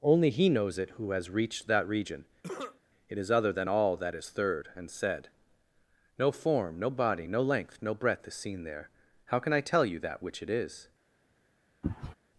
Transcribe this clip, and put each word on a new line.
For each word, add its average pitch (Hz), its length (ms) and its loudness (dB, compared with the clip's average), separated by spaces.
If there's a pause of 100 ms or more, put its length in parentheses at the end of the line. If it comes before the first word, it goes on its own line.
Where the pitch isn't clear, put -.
Only 151 300 8
he 170 180 4
knows 101 300 2
it 92 120 -4
who 104 200 -6
has 92 180 -2
reached 110 380 -2
that 104 200 2
region: 90 380 -4 (840)
it 101 100 -8
is 101 140 -2
other 107 220 4
than 95 160 -2
all 101 280 4
that 87 200 -6
is 78 140 -12
third 92 440 -2
and 87 160 -12
said. 90 380 -4 (920)
No 139 140 2
form, 104 460 -2
no 107 120 -2
body, 107 380 0
no 104 140 0
length, 131 400 -2
no 107 120 -2
breadth 107 340 -2
is - 60 -14
seen 95 300 -8
there: 76 260 -10 (360)
how 123 120 0
can 151 160 0
I 147 80 2
tell 156 240 2
you 85 140 -4
that 78 240 -6
which 87 180 -8
it 80 80 -8
is? 107 400 -4 (1500)